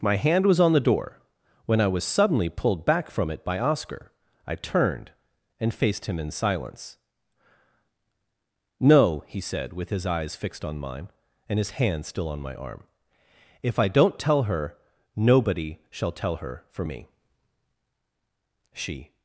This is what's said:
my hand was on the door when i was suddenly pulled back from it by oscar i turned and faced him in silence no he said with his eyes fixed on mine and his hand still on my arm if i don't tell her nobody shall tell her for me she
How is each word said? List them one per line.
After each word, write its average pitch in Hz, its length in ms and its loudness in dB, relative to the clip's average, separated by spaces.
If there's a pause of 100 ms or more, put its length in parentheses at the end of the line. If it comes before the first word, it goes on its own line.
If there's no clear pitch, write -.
my 104 140 2
hand 165 320 2
was 180 120 4
on 170 140 6
the 156 60 6
door 117 420 0 (460)
when 110 120 4
i 107 80 4
was 92 160 0
suddenly 156 460 2
pulled 90 360 -2
back 165 260 0
from 82 180 -2
it 76 160 -8
by 92 140 -2
oscar - 520 -4 (360)
i 85 80 -4
turned 85 560 -2 (480)
and 113 140 0
faced - 340 -2
him 90 120 -2
in 76 120 -6
silence 71 680 -6 (1800)
no 120 480 6
he 101 120 -8
said 71 340 -6
with 87 160 -6
his 95 180 -2
eyes 82 280 -4
fixed - 300 -8
on 76 140 -6
mine 69 320 -8 (360)
and 104 120 0
his 104 120 -2
hand 85 360 -2
still 87 200 -4
on 73 120 -6
my 69 160 -8
arm 60 300 -12 (800)
if 123 160 -2
i 104 120 2
don't 139 280 4
tell 147 260 2
her 80 340 -4 (400)
nobody 107 640 2 (100)
shall 87 240 -6
tell 85 240 -4
her 64 320 -10
for - 140 -8
me 71 260 -8 (1700)
she - 380 -10 (120)